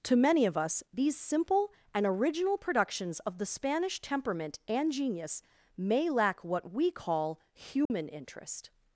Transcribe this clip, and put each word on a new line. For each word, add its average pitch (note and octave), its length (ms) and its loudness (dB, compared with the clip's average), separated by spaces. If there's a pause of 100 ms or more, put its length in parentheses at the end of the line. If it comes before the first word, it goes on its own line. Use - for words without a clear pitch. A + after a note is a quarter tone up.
To B3+ 120 4
many C4+ 300 6
of E3+ 120 2
us, D#3 340 -2
these C#4 240 0
simple F#4+ 560 0 (220)
and G#3 120 2
original D#4 520 2
productions G3 640 -2
of F3+ 180 -6
the G3+ 80 -4
Spanish D#4+ 560 -2
temperament F3+ 680 -4
and C#4+ 240 0
genius A#3+ 520 -4 (340)
may A3+ 320 2
lack G#3+ 340 2
what E3+ 280 -4
we D#4 200 0
call D#3+ 480 -2 (140)
"human A#3+ 540 -2
interest." - 640 -12 (240)